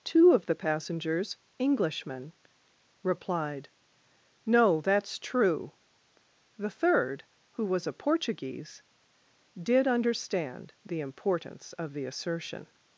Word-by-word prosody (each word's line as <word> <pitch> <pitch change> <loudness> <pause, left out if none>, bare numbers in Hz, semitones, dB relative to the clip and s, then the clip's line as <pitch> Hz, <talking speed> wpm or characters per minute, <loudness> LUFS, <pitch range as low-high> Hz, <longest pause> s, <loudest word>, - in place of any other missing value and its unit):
Two 340 +2 +9
of 185 - +4
the 165 - +1
passengers, 160 +5 -2 0.2
Englishmen, 160 - -1 0.7
replied, 160 -6 -3 0.8
"No, 225 -8 +6
that's 200 +3 +1
true!" 250 -1 +1 0.8
The 210 0 -4
third, 340 - +2 0.3
who 225 - -2
was 185 -3 -1
a - - -3
Portuguese, 220 - -3 0.8
did 255 +8 +4
understand 210 - -1
the 170 -6 -4
importance 165 +6 -4
of 165 -4 -8
the 145 -2 -5
assertion. 165 +5 -6
180 Hz, 100 wpm, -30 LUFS, 155-235 Hz, 0.8 s, Two